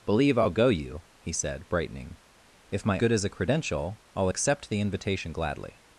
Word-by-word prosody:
"Believe 135 +6 +5
I'll 110 -2 +5
go 115 +4 +5
you," 75 - -2 0.2
he - - -8
said, - - -3
brightening. 65 -1 -4 0.5
"If 100 +2 -4
my 100 -4 +2
good 115 +3 +3
as 105 -3 +3
a - - +1
credential, 110 - -1 0.2
I'll 95 -2 +2
accept 140 +10 +1
the 105 -2 0
invitation 95 -3 -2
gladly." - - -6
100 Hz, 180 wpm, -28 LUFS, 95-115 Hz, 0.5 s, Believe